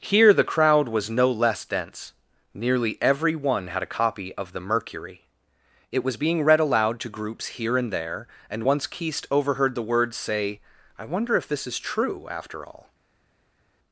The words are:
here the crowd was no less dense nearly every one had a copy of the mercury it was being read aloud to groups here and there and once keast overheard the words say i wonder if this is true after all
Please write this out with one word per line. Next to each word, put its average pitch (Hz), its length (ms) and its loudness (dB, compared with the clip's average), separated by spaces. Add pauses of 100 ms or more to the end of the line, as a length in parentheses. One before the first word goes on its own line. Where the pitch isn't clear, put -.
here 214 300 8
the 143 100 6
crowd 151 460 4
was 110 220 0
no 127 200 4
less 113 320 0
dense - 500 -6 (420)
nearly 117 440 0
every 143 360 2
one 127 320 -2
had 90 160 -4
a - 100 -10
copy 104 400 -2
of 92 180 -8
the 92 80 -6
mercury 92 680 -6 (640)
it 127 120 -2
was 127 140 -2
being 156 260 0
read 156 160 6
aloud 117 420 2
to 117 80 -6
groups 107 500 -8
here 120 180 0
and 120 160 -2
there 85 340 -6 (220)
and 113 160 -6
once 139 240 2
keast - 420 -8
overheard 135 460 0
the 117 80 -4
words 120 320 0
say 104 460 -4 (360)
i 107 80 -10
wonder 220 300 -2
if 180 140 -2
this - 180 -4
is - 140 -6
true 95 480 -4
after 82 360 -10
all - 240 -20 (1040)